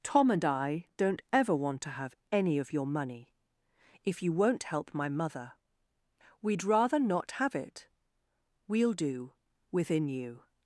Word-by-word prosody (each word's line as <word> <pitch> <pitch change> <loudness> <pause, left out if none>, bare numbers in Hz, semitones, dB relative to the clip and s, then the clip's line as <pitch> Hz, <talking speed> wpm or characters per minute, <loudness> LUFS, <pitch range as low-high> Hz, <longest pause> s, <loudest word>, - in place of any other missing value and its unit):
Tom 280 -4 +6
and 175 -6 +2
I 145 +3 0
don't 195 -2 +1
ever 250 -8 +5
want 140 -2 -2
to 155 - -6
have 135 -2 -8 0.2
any 190 -7 +3
of 140 +2 -4
your 140 -3 -1
money, 130 -5 -5 0.7
if 195 -1 -2
you 175 - +2
won't 210 +9 +3
help 150 -2 -5
my 145 -1 -2
mother. 145 -5 -4 0.9
We'd 210 -4 0
rather 225 +8 +4
not 185 - +1
have 270 +1 0
it! - - -8 0.8
We'll 230 +2 +3
do 135 - -4 0.4
within 165 -4 +1
you." 125 -2 -8
160 Hz, 150 wpm, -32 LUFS, 140-205 Hz, 0.9 s, Tom